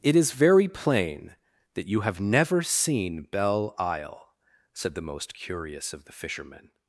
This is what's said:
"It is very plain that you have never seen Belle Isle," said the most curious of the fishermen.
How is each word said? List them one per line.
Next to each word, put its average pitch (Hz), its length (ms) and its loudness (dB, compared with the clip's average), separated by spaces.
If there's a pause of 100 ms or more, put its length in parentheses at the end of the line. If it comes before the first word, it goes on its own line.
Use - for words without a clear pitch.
"It 147 140 2
is 165 160 6
very 185 360 6
plain 92 680 -2 (380)
that 82 140 -8
you 104 140 0
have 98 180 -2
never 147 420 2
seen 92 640 -2
Belle 101 540 -2
Isle," 85 560 -6 (400)
said 85 200 -6
the - 80 -8
most 76 320 -10
curious 80 600 -10
of 71 120 -18
the - 60 -20
fishermen. - 580 -14 (200)